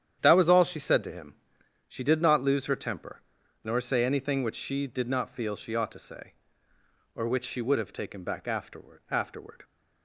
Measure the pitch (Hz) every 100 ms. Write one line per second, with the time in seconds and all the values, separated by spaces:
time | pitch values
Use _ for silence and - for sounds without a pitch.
0 | _ _ 143 180 160 180 175 151 - 135
1 | 98 85 73 - _ _ _ _ _ -
2 | 127 156 165 151 139 139 135 135 120 95
3 | - - _ _ _ _ 110 120 - 127
4 | 123 139 139 139 120 - - 135 139 131
5 | 120 131 113 - 107 104 - 113 110 -
6 | - 76 - _ _ _ _ _ _ _
7 | _ - 117 123 - 127 113 117 101 -
8 | 104 98 90 87 - 110 - - - -
9 | _ 131 101 - - - - _ _ _